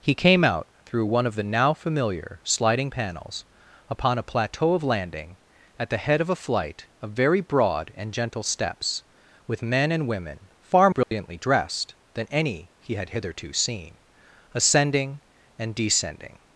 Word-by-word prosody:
He 145 Hz, -, +2 dB
came 180 Hz, +3 st, +7 dB
out 160 Hz, -, +3 dB, 0.2 s
through 115 Hz, -2 st, -2 dB
one 120 Hz, +3 st, +2 dB
of 115 Hz, -, -5 dB
the 105 Hz, -, -2 dB
now 115 Hz, +8 st, +3 dB
familiar 130 Hz, -, -4 dB
sliding 120 Hz, +5 st, +2 dB
panels 110 Hz, -, -7 dB, 0.5 s
upon 125 Hz, -, 0 dB
a 115 Hz, -, -3 dB
plateau 160 Hz, +10 st, 0 dB
of 180 Hz, -5 st, 0 dB
landing 90 Hz, -, -3 dB, 0.4 s
at -, -, -5 dB
the -, -, 0 dB
head 150 Hz, +2 st, +2 dB
of 165 Hz, -, -3 dB
a 185 Hz, -, +2 dB
flight -, -, -4 dB
of 110 Hz, -1 st, -10 dB
very 145 Hz, -, +3 dB
broad 140 Hz, -, +1 dB
and 105 Hz, 0 st, -10 dB
gentle 115 Hz, -1 st, -4 dB
steps, -, -, -2 dB, 0.4 s
with -, -, -5 dB
men 130 Hz, +6 st, +2 dB
and 155 Hz, -5 st, -1 dB
women 95 Hz, -4 st, -7 dB
far 190 Hz, +1 st, +6 dB
brilliantly 110 Hz, -, -2 dB
dressed -, -, 0 dB, 0.2 s
than 115 Hz, -1 st, -5 dB
any 145 Hz, -, -2 dB
he -, -, -7 dB
had -, -, -7 dB
hitherto -, -, -8 dB
seen, 95 Hz, -9 st, -1 dB, 0.6 s
ascending 145 Hz, -1 st, +4 dB, 0.4 s
and 110 Hz, -1 st, -6 dB
descending. 110 Hz, -2 st, 0 dB
120 Hz, 160 wpm, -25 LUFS, 105-145 Hz, 0.6 s, came